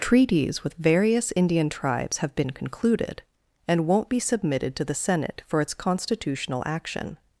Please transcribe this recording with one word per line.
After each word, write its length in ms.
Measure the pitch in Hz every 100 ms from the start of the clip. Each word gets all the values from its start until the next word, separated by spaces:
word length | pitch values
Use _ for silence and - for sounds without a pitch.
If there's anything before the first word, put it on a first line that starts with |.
Treaties 600 | - 247 262 170 131 151
with 100 | -
various 580 | - 160 170 214 233 -
Indian 340 | 180 180 165 151
tribes 480 | - 139 123 131 -
have 180 | 151
been 140 | - 131
concluded, 720 | - 131 - 233 226 - - _ _ _ _ -
and 200 | 170 160
won't 220 | 196 -
be 100 | 247
submitted 560 | - 226 170 135 -
to 80 | -
the 120 | 147
Senate 480 | 147 - 170 - - -
for 140 | 156
its 120 | 151
constitutional 880 | - 185 185 - 220 - 139 - 127
action. 520 | - 165 - - - - _ _